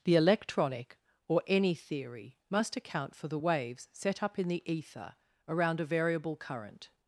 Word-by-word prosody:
"The 175 -2 +6
electronic 155 - +4 0.3
or 165 +1 +4
any 195 -2 +4
theory 130 -4 -9
must 210 +2 +1
account 170 - -5
for 160 - -9
the 155 0 -3
waves 150 -6 -1
set 195 0 -2
up 205 -1 -2
in 190 - +1
the 175 -1 -2
ether 160 -3 -6 0.3
around 165 0 +2
a - - 0
variable 165 -1 +1
current. 120 -10 -10
165 Hz, 160 wpm, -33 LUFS, 145-185 Hz, 0.3 s, The